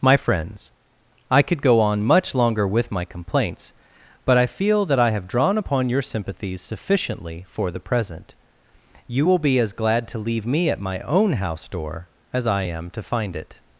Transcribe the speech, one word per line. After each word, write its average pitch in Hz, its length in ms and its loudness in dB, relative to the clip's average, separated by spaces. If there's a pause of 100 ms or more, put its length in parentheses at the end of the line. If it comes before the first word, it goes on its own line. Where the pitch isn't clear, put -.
My 135 160 6
friends, 92 540 -2 (580)
I 135 140 4
could 147 180 -2
go 120 180 6
on 104 240 2
much 151 300 2
longer 113 340 2
with 110 240 -2
my 90 140 -2
complaints, - 680 -4 (540)
but 127 100 4
I 123 120 4
feel 208 400 0
that 143 100 2
I 120 140 4
have 98 160 -4
drawn 156 320 0
upon 131 320 -2
your 131 120 0
sympathies 98 600 -6
sufficiently 92 880 -4
for 95 200 -2
the 87 120 -6
present. 95 540 -4 (720)
You 135 200 2
will 180 140 4
be 139 180 2
as 110 140 2
glad 113 380 0
to 113 100 -6
leave 110 260 -2
me 151 240 0
at 101 100 -2
my 95 200 -4
own 180 340 2
house 92 340 -4
door, 82 420 -6 (220)
as 127 140 -2
I 98 180 0
am 87 280 -6
to 107 120 -8
find 104 340 -4
it. - 260 -10 (180)